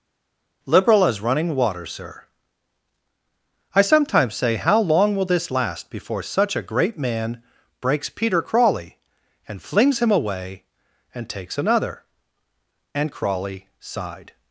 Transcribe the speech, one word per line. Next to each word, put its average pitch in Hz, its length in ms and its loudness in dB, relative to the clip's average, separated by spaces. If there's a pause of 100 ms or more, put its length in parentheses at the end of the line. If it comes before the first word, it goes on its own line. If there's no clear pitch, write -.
(640)
"Liberal 190 380 6
as 113 160 0
running 143 360 0
water, 92 300 0
sir. - 380 -12 (1500)
I 202 80 6
sometimes 196 520 4
say 117 220 0
how 165 240 2
long 196 360 2
will 190 100 -2
this 175 240 -2
last 117 400 -4
before 101 320 -6
such - 340 0
a 113 60 -2
great 127 360 -2
man 117 440 -4 (380)
breaks 143 300 -2
Peter 190 320 -2
Crawley 143 560 0 (500)
and 101 140 -10
flings 247 380 2
him 226 120 2
away 95 520 -2 (500)
and 117 140 -8
takes 95 300 -8
another?" 170 460 -2 (920)
and 147 160 -2
Crawley 95 600 -6 (100)
sighed. 90 540 -12 (160)